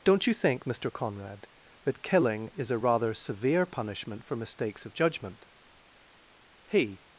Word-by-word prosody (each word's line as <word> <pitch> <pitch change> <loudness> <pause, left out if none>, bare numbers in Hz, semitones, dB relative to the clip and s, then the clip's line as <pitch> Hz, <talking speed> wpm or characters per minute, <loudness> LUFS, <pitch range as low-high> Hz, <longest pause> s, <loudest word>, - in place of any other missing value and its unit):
Don't 195 0 +6
you 240 - +5
think, 130 - +1
Mister 120 -3 -3
Conrad, 100 -1 -8 0.4
that - - -1
killing 110 -1 +3
is 135 -2 -3
a 120 - +2
rather 115 -1 +3
severe 135 - +2
punishment 110 - -7
for - - -5
mistakes 110 -2 -5
of - - -13
judgment?" 160 - -1 1.2
He 95 -3 +2
115 Hz, 140 wpm, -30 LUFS, 105-135 Hz, 1.2 s, Don't